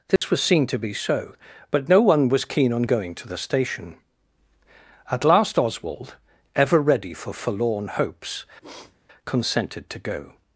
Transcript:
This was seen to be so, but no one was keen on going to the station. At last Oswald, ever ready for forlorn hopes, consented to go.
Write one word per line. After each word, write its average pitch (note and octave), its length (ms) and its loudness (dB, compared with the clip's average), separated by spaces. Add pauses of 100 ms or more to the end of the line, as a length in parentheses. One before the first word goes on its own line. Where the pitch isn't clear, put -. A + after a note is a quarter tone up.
This - 200 0
was E3+ 120 0
seen D3+ 260 2
to A#2+ 120 -4
be G#2 140 -6
so, - 420 -4 (340)
but C#3 200 -2
no F#3 140 8
one D#3 260 4
was C3 160 2
keen C3 280 2
on A#2 120 0
going A2 340 -2
to - 120 -16
the F2+ 80 -6
station. F#2 600 -4 (1120)
At B2+ 140 -2
last F3 340 4
Oswald, A2 580 -4 (380)
ever C#3 260 4
ready C3 320 0
for - 200 -10
forlorn G#2 560 -4
hopes, - 560 -6 (800)
consented - 680 -2
to G#2+ 80 -10
go. E2+ 380 -8 (180)